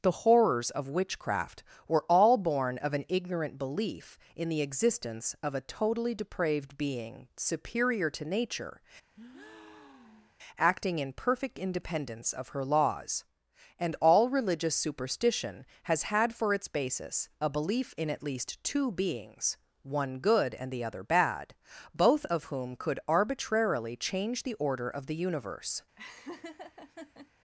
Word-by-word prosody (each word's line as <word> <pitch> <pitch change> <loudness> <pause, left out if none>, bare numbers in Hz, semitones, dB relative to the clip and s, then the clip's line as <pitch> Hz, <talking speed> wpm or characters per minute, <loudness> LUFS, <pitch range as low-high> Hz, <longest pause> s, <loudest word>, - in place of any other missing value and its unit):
The 185 -3 +2
horrors 225 - +6
of 140 -2 -5
witchcraft 185 +6 -2 0.2
were 160 -2 +2
all 205 +8 +9
born 135 - 0
of 145 +1 -2
an 140 - -2
ignorant 175 -6 -2
belief 145 +10 -5 0.2
in 165 0 -4
the 155 -2 0
existence 135 - 0
of 145 -1 -2
a 135 - -2
totally 230 - -1
depraved 155 -9 -2
being 130 -4 -6
superior 215 +2 0
to 150 - -7
nature, 215 +9 -3 1.8
acting 175 +1 +3
in 135 -2 -4
perfect 255 - -1
independence 160 -10 -3
of 130 -1 -9
her 140 -2 -4
laws; 150 +3 +1 0.5
and 170 -2 -1
all 175 +9 +8
religious 175 - +1
superstition 145 - -1 0.2
has 165 +5 0
had 230 +2 +3
for 215 -3 +1
its 200 0 -2
basis 130 -3 -2
a 155 - +2
belief 195 - -2
in 160 -2 -2
at - - -6
least 140 -4 -5
two 280 -3 0
beings, 180 - -2 0.2
one 135 -2 -3
good 205 - +4
and 130 +1 -8
the 125 -2 -4
other 115 - -7
bad, 175 +2 +2 0.4
both 300 0 +5
of 160 -4 -3
whom 125 -2 -5
could - - -3
arbitrarily 200 - +1
change 205 - -2
the 255 - -4
order 135 - -2
of 135 +2 -7
the 155 - -4
universe. 170 -2 -4
160 Hz, 135 wpm, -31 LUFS, 135-205 Hz, 1.8 s, all